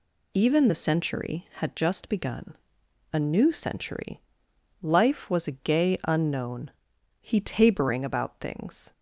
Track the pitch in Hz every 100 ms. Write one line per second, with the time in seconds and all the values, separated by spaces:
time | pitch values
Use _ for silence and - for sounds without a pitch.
0 | _ _ _ 190 233 302 269 160 - 160
1 | - - - 170 _ - 143 - 165 190
2 | - 196 131 117 - - _ _ _ _
3 | _ 156 147 170 302 311 - - - -
4 | - - _ _ _ _ _ _ 165 170
5 | 240 294 - 175 - 135 - 156 180 185
6 | - 160 156 139 123 123 131 _ _ _
7 | _ _ - 214 - - 226 196 135 123
8 | 135 123 120 _ - - - - - _